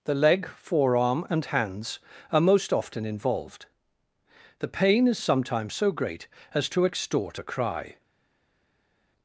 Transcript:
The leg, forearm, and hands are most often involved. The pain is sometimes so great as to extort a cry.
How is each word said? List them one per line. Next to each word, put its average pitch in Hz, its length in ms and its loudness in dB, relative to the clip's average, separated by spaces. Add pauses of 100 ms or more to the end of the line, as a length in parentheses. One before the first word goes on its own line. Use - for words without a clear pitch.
The 147 100 -2
leg, 156 320 4
forearm, 127 800 2
and 160 160 0
hands 107 540 -4 (320)
are 156 100 4
most 190 320 4
often 110 320 -4
involved. 104 640 -6 (920)
The - 100 -6
pain 208 400 4
is 240 120 0
sometimes 123 560 -2
so 208 180 0
great 123 340 -6 (280)
as 147 160 -2
to 180 160 2
extort 127 540 -4
a 98 40 -12
cry. 82 540 -6 (1300)